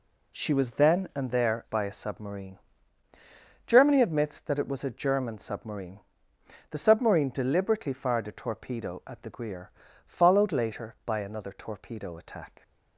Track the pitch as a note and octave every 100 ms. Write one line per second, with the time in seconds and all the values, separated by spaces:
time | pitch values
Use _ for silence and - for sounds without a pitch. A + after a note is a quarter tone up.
0 | _ _ _ - - C#3 B2+ - D3 F3+
1 | F#3+ - C3 B2 A#2 A2+ - A2 G2+ -
2 | G#2+ G#2 G#2 G2+ F#2+ F#2+ _ _ _ _
3 | _ - - - - _ - A#3 C#4+ C#4
4 | G#3+ D3+ D3 - - C#3+ A#2 C3+ C#3 A#2+
5 | C#3 C3+ B2 A2 - G#2 A2 G#2 F2+ G2
6 | _ _ _ _ - - _ D3+ - A3
7 | A#3+ F3 C#3 C3+ B2+ E3 G3+ G#3+ D3+ B2+
8 | C3 A#2 G#2+ - B2 G#2+ - A#2+ G2+ F2+
9 | - - A2+ - A#2 F2+ F#2 _ - -
10 | _ - F3 G3 G#3 C#3 A2+ - A2+ -
11 | - G#2+ G2+ A2 G2 - - G#2 - A2+
12 | F#2+ E2+ - E2+ D#2+ - _ _ _